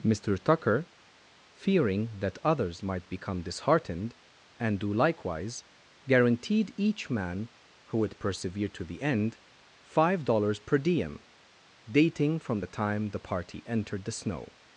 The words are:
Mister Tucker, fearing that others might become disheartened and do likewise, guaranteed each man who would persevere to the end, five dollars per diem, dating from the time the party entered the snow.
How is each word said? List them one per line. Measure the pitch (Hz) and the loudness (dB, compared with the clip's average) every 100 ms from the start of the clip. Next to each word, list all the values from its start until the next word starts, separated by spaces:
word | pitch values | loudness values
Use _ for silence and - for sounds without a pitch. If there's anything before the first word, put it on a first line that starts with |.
Mister | 110 107 - 95 | 2 0 0 0
Tucker, | - 160 - 113 170 - - - - - - | 2 2 4 0 -2 -18 -20 -20 -20 -20 -20
fearing | - - 190 117 95 117 | -4 2 4 4 2 -2
that | 101 98 - | -4 -6 -2
others | 151 156 95 85 | -2 0 -2 -4
might | 98 92 - | -4 -4 -6
become | 95 - 92 | -8 -6 -6
disheartened | 85 - - 165 - 85 113 - - - - - | -6 -4 2 2 0 -6 -8 -10 -20 -20 -20 -6
and | 113 98 | -2 -2
do | 104 | 0
likewise, | 104 151 160 92 80 98 120 - - - - - | 2 2 0 -6 -6 -6 -10 -16 -20 -20 -18 2
guaranteed | 127 123 117 - 214 214 | 4 6 2 2 0 0
each | - 208 208 - | 0 0 0 -4
man | 113 92 90 113 - - - | -2 -2 -4 -8 -12 -20 -20
who | - 117 | -4 -2
would | 104 - | -2 -2
persevere | 104 92 95 98 101 | -4 -4 -6 -2 -4
to | - | -4
the | 82 87 | -10 -4
end, | 143 117 110 - - - - - | -2 0 0 -4 -20 -20 -20 -20
five | - - 160 185 | -2 2 2 2
dollars | 135 110 104 107 | 2 2 2 -2
per | - 147 | 0 2
diem, | 147 165 82 71 - - - - - - - | 2 0 -2 -6 -16 -20 -20 -20 -20 -20 0
dating | 127 165 - 147 160 | 4 4 4 0 0
from | - 110 | -2 -2
the | 90 | -2
time | - 104 104 107 | -2 0 0 -2
the | 101 | -4
party | - 92 87 - - | -4 -4 -4 -12 -4
entered | 117 98 104 | -4 -2 -6
the | 101 | -6
snow. | - 113 78 57 - - | -6 -6 -6 -10 -18 -20